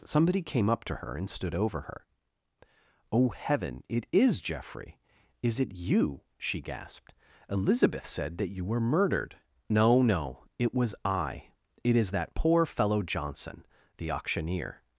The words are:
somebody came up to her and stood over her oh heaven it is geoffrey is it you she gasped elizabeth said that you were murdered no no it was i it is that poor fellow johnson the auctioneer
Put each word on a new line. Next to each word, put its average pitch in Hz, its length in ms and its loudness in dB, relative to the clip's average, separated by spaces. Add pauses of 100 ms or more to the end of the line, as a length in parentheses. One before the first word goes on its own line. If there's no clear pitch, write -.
somebody 175 360 2
came 107 280 0
up 117 160 0
to - 100 -4
her - 200 -10
and 87 140 -4
stood - 260 -4
over 92 260 -2
her - 240 -14 (1040)
oh 123 180 4
heaven 90 600 -2
it 113 220 -2
is 202 280 4
geoffrey - 600 -10 (440)
is 117 160 0
it 131 140 -2
you 95 480 0 (160)
she - 240 -6
gasped - 520 -12 (360)
elizabeth 107 560 2
said 80 320 -4
that 95 120 -2
you 92 140 -6
were 110 160 -2
murdered 117 580 0 (320)
no 113 320 6
no 85 440 0 (140)
it 139 140 0
was 120 200 0 (100)
i 78 480 -2 (320)
it 120 120 4
is 107 160 4
that 90 240 -2
poor 165 320 4
fellow 107 360 0
johnson 73 640 -6 (320)
the 80 140 -4
auctioneer 78 720 -4 (160)